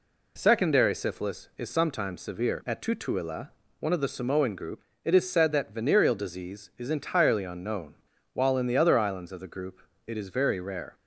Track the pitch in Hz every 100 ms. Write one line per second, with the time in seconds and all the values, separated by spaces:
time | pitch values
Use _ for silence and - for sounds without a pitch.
0 | _ _ _ - 202 233 175 139 113 95
1 | 110 - 101 92 - - 120 - 165 -
2 | 98 90 - 95 120 87 - 117 - 226
3 | - 98 82 80 131 _ _ _ 151 170
4 | 139 - 123 147 131 92 82 107 _ _
5 | - 180 185 170 160 143 - 107 120 202
6 | 156 104 98 90 90 104 - - 123 151
7 | - 185 151 107 92 87 95 104 76 -
8 | _ _ _ - 135 131 123 123 170 131
9 | 104 95 87 92 85 95 92 - _ _
10 | - 110 98 123 135 95 92 95 69 -